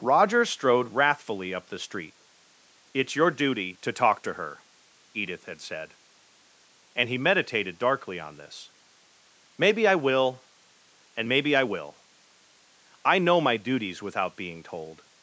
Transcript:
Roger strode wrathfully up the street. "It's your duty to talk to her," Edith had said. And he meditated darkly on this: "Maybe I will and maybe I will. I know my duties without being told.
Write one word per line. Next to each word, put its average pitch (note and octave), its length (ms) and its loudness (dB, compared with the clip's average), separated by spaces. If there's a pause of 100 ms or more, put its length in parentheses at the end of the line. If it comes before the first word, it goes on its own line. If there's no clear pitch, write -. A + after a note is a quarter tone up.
Roger F#3+ 440 4
strode B2 440 2
wrathfully G#2+ 640 0
up F#2 160 -8
the G2 80 -10
street. F2+ 380 -12 (800)
"It's C3 220 -4
your D#3 140 4
duty A#2+ 480 -2
to - 160 -6
talk A2 300 2
to F#2+ 100 -6
her," D#2+ 300 -12 (500)
Edith F#2 320 -10
had D#2+ 160 -14
said. D#2+ 340 -14 (1000)
And B2 120 0
he B2 100 -6
meditated B2 600 0
darkly B2 420 -2
on D2+ 180 -14
this: - 340 -20 (840)
"Maybe G#3 300 2
I F#3+ 80 6
will C3 480 2 (720)
and A#2 140 -4
maybe C#3+ 260 2
I C3+ 100 2
will. E2+ 360 -6 (1040)
I E3 140 4
know F3 220 4
my B2 160 2
duties G#2+ 440 -4
without F#2+ 360 -4
being E2+ 260 -12
told. D#2+ 420 -14 (180)